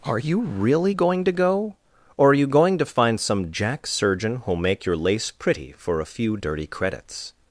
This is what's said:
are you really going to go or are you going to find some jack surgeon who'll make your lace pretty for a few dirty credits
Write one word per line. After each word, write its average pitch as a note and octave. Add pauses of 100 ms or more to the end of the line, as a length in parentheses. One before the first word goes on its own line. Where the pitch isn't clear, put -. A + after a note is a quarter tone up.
are A#2
you D#3+
really D3+
going F3+
to F#3+
go F#3+ (400)
or C#3
are C#3
you C#3+
going D#3+
to D3
find A#2
some F#2+
jack A2+
surgeon A2
who'll F2+
make F2+
your F2+
lace F#2
pretty C3+
for E2
a D#2+
few G#2+
dirty D#2
credits - (180)